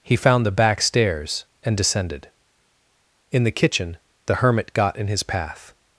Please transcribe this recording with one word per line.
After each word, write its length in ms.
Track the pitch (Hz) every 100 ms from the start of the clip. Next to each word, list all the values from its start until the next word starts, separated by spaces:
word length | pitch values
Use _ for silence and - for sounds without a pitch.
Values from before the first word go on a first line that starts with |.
He 120 | -
found 300 | 123 135 123
the 60 | 113
back 300 | 98 113 104
stairs, 640 | - 123 107 78 76 - - _
and 140 | 117 104
descended. 540 | 95 104 90 73 - _ _ _ _ _ _ _ _ _ _
In 120 | 131
the 80 | 117
kitchen 460 | - 165 - 87 85 _ _ -
the 100 | 101
hermit 360 | 127 113 -
got 240 | - 101 -
in 120 | 104
his 160 | 104
path. 500 | - 92 78 - - _ _